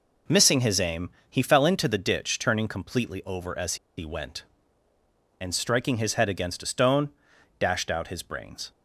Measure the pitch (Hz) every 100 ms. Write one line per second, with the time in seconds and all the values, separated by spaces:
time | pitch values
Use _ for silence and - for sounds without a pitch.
0 | _ _ - 180 196 139 120 98 87 82
1 | 87 _ _ - - 147 151 190 - 104
2 | 95 90 - - - 110 110 98 - 127
3 | 113 95 95 92 90 - 87 - _ -
4 | 80 82 67 - - _ _ _ _ _
5 | _ _ _ _ 92 - - 120 - 117
6 | 110 - 107 95 90 - - - 127 139
7 | 147 _ _ _ _ _ 92 90 - 82
8 | 82 87 - 71 50 - - _